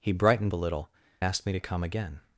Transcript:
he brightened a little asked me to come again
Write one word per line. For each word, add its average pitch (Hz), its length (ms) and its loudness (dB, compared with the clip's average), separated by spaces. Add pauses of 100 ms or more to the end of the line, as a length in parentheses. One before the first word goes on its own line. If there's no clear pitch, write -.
he 104 100 0
brightened 104 420 4
a - 20 -2
little 85 340 -2 (340)
asked 92 220 -2
me 101 80 0
to 92 60 -2
come 87 220 -4
again 87 380 -6 (180)